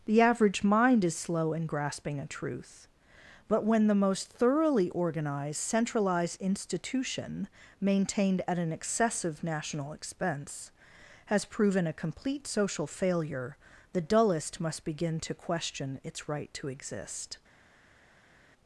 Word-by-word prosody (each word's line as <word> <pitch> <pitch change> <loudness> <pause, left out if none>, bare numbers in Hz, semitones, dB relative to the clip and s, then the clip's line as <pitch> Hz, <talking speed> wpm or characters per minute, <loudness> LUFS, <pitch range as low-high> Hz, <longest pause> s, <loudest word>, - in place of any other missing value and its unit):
The 220 +1 +6
average 225 -4 +5
mind 220 +1 +6
is 165 -2 +1
slow 165 -2 -1
in 160 +1 -3
grasping 145 0 -4
a - - -8
truth, - - -9 0.6
but 220 +2 +2
when 220 0 +5
the 210 - +6
most 195 -1 +2
thoroughly 255 - +4
organized, 150 -4 -3
centralized 200 -8 +1
institution, 195 +3 -3 0.3
maintained 195 -1 +2
at 180 0 0
an 170 -2 -1
excessive 180 -3 -1
national 155 -2 -4
expense, 155 -7 -6 0.5
has 205 -3 +2
proven 195 -4 +2
a 155 - -3
complete 275 - -5
social 195 -6 0
failure, 150 -6 -2 0.3
the 185 - 0
dullest 185 -4 +3
must 160 -2 -4
begin 165 0 -3
to 160 0 -5
question 155 -6 -4
its 160 -1 -10
right 150 -1 -6
to 150 - -7
exist. 135 +1 -8
175 Hz, 125 wpm, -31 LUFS, 155-210 Hz, 0.6 s, The